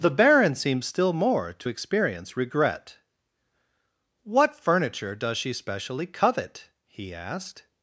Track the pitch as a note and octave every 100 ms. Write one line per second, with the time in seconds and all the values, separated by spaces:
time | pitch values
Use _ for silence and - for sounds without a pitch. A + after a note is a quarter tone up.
0 | E3+ C#3 B3 D4 G3 C3+ D3 C3 - -
1 | F#3 E3 G#3+ G#3+ E2+ F2 B2 A#2 - G3+
2 | F3 F2 F2+ - B2 D3 C#3+ D#2+ - -
3 | _ _ _ _ _ _ _ _ _ _
4 | _ _ G#3+ A#3+ D4 - - F3+ C3+ -
5 | G2+ G#2 A#2 A2+ C3+ A#2+ - G2 - C3
6 | E3 - A3 A#3 F2+ - - _ _ -
7 | G2 E2+ F2 E3+ F#3 - _ _